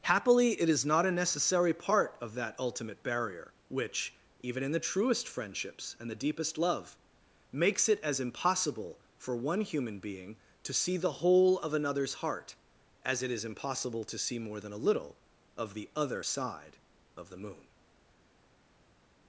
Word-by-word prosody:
Happily 245 -2 +6
it 170 - +3
is 150 -3 +4
not 155 +4 +5
a 190 - +3
necessary 175 0 +3
part 195 +5 +2
of 120 -2 -9
that 125 - -4
ultimate 115 -4 -5
barrier 120 -6 -3
which, - - -3 0.2
even 125 +1 -4
in 140 +3 -2
the 165 - +2
truest 235 +8 +1
friendships 100 -3 -6
and 115 0 -9
the - - -6
deepest 155 +6 -2
love, 165 - -1 0.5
makes 180 +10 +4
it 215 -2 +3
as 145 -3 0
impossible 150 0 0 0.2
for 125 - -5
one 150 - -1
human 135 - -3
being 100 +1 -10 0.3
to 135 - -5
see 180 +7 +2
the 180 +1 0
whole 185 +1 +6
of 155 - -5
another's 140 -2 0
heart - - -5 0.5
as 130 -1 0
it 130 - -2
is 115 -2 -3
impossible 125 0 -4
to - - -8
see 120 - -1
more 105 -2 -7
than 105 0 -11
a - - -9
little - - 0 0.4
of 110 -4 -6
the 105 -1 -9
"other 150 -3 -2
side" - - -4 0.4
of - - -15
the 90 - -15
moon. 100 0 -13
140 Hz, 165 wpm, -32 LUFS, 115-175 Hz, 0.5 s, Happily